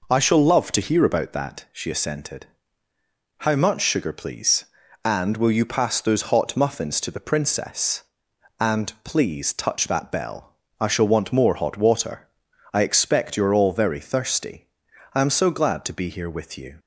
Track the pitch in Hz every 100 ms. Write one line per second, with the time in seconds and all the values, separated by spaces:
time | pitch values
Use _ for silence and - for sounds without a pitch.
0 | - 131 - 165 147 170 - - - 170
1 | 117 82 65 73 69 - - - 82 73
2 | 80 73 73 69 - _ _ _ _ _
3 | _ _ _ _ 151 143 180 151 - 98
4 | 80 73 73 58 57 - - _ _ -
5 | 113 101 92 107 117 110 117 - 120 -
6 | - 107 - 120 - - 139 - 76 -
7 | - - - 151 143 - - - - -
8 | _ _ _ _ _ _ 110 110 107 -
9 | - 165 113 73 69 - - - - 87
10 | - 82 58 52 - _ _ _ 107 -
11 | 104 110 95 127 117 85 76 - 110 113
12 | - - _ _ _ _ - 104 104 -
13 | - 143 - - 98 104 98 98 104 71
14 | - 131 120 - - - _ _ _ -
15 | - 135 139 - 185 147 147 80 - 82
16 | 90 92 85 80 - - 67 78